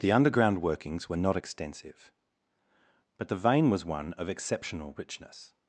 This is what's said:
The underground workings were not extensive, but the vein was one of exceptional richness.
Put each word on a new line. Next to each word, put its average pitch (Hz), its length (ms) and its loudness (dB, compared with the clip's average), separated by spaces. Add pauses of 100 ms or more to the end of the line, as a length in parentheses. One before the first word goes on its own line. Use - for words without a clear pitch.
The 98 100 2
underground 113 520 4
workings 82 440 -4
were 87 80 -4
not 92 220 2
extensive, - 720 -12 (1080)
but 113 100 -8
the 104 80 -4
vein 127 340 4
was 95 140 0
one 80 300 -6
of 90 160 -6
exceptional 80 680 -8
richness. - 560 -16 (160)